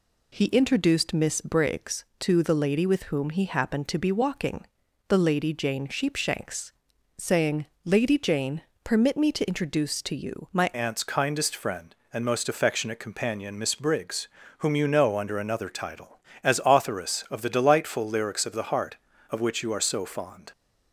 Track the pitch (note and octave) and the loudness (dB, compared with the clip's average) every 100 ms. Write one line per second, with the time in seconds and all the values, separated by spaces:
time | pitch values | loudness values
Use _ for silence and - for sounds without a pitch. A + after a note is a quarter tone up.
0 | _ _ _ - G3+ B3 C4 A#3+ E3+ D#3+ | _ _ _ 0 4 4 4 4 4 2
1 | - E3 D#3 - - E3 D3+ - - - | 2 0 0 0 -2 0 0 -2 -8 -10
2 | - _ - F3 E3 D3+ D3 C#3+ F#3 F#3+ | -10 _ 2 4 4 2 2 0 2 0
3 | - D3 C#3+ E3 F#3+ D3+ C3 C#3 C#3+ E3+ | 0 -2 -2 -2 0 0 -2 -4 -4 -2
4 | F#3 G3 C#4 C4 D3 - - _ _ _ | 0 0 0 -2 -6 -6 -14 _ _ _
5 | _ G3 E3+ D3 D#3 D3+ C#3+ C3+ C#3 - | _ 4 4 2 -2 -2 -4 -2 -6 -4
6 | C#4 - - - - - - _ _ _ | -4 -2 -4 -4 -6 -10 -12 _ _ _
7 | _ - - F3 D#3 D3+ D3+ _ F3 G3+ | _ -14 2 2 2 -2 -6 _ 2 2
8 | A#3+ C#4+ - D3 C3+ D#3 _ _ - A3 | 4 2 2 0 0 -6 _ _ 0 4
9 | B3+ C#4+ D4+ - - F3+ D#3+ D3+ D3 - | 4 4 0 0 -4 -4 -2 -2 -2 -4
10 | - C#3 - - - F#3 F3+ A#2+ A#2 A2 | -6 -8 -8 -10 -4 0 0 0 -4 -4
11 | - - C#3+ D3+ D3+ - A2+ F2 E2 _ | -2 0 0 0 -4 -2 -6 -6 -12 _
12 | _ A#2 A#2+ A#2 - - A#2+ - A2 A2+ | _ -4 -2 0 -2 2 2 2 -6 -8
13 | A2+ - B2 G#2 G2+ G2+ A2 - C#3+ C#3+ | -10 -6 -4 -4 -8 -4 -4 -2 -2 -2
14 | F2 - - - - _ D#3 D3 D3 D3 | -4 -10 -10 -18 -20 _ 0 2 4 4
15 | B2+ G2+ G2+ G#2 G#2 A2+ F#2 - E2+ E2 | 4 2 -2 -4 -4 -4 -6 -8 -10 -10
16 | - _ _ - C#3 B2+ C3 C3+ - G2 | -20 _ _ -2 0 2 6 6 4 -6
17 | E2+ - - B2 A#2 B2 C3+ D#3 - - | -6 -8 -6 -6 -2 2 6 4 2 -6
18 | G#2+ A2 G#2+ F#2+ A#2 G#2+ A2 C3+ F#2+ - | -2 -2 -2 -4 -6 -6 -4 -4 -4 -10
19 | _ _ _ A2+ A#2 - A#2 G#2 - A#2 | _ _ _ -2 -2 -2 -4 -2 -2 -2
20 | F2+ - F2+ - - _ _ _ _ | -6 -8 -10 -14 -20 _ _ _ _